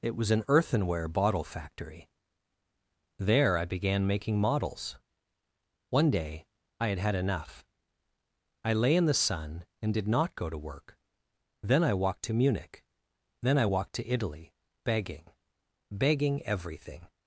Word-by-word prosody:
It 115 0 -3
was 115 -2 -1
an 110 0 +3
earthenware 100 - +3
bottle 80 - +1
factory. - - -12 1.1
There 110 +2 +4
I 85 0 0
began 95 +2 0
making 105 +1 0
models. 105 - -1 0.9
One 150 +5 +5
day, 80 - -3 0.3
I 115 - 0
had 100 -2 -1
had 105 +3 0
enough. 90 -4 -4 1.0
I 115 - +2
lay 120 +8 +4
in 175 -1 +4
the 150 - +4
sun 80 - 0 0.2
and 110 -1 -1
did 105 -1 -2
not 155 +10 +1
go 85 - -4
to 80 -1 -7
work. 75 0 -13 0.6
Then 140 +7 +4
I 145 - +2
walked 95 0 -1
to 115 - -2
Munich, 125 -1 0 0.6
then 135 +4 +3
I 125 - +4
walked 95 -1 -1
to - - -5
Italy, 90 -10 -4 0.3
begging, 100 -9 -2 0.7
begging 140 +6 +1
everything." 90 -6 -7
105 Hz, 140 wpm, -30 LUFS, 90-125 Hz, 1.1 s, One